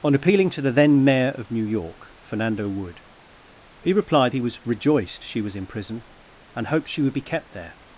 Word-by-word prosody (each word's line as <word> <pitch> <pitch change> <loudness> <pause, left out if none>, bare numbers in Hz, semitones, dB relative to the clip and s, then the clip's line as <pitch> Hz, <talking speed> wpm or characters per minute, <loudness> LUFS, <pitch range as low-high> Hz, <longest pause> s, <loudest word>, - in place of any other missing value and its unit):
On 145 -2 +4
appealing 185 +6 +4
to 150 - -4
the 135 - +2
then 145 0 +6
mayor 130 -1 +5
of 120 -5 -9
New 115 -1 -2
York, 105 -6 -6
Fernando 110 -1 -4
Wood, 95 -4 -8 0.8
he 180 - +2
replied 150 -11 +3
he 135 - -2
was 120 -1 -5
rejoiced 120 -1 0
she 115 - -5
was 105 -1 -6
in 95 -2 -8
prison, 110 +3 -10 0.5
and - - -5
hoped 155 +2 -1
she 155 - -3
would 135 -1 +1
be 140 - -3
kept 165 -2 -6
there. - - -14
125 Hz, 205 wpm, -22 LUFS, 110-145 Hz, 0.8 s, then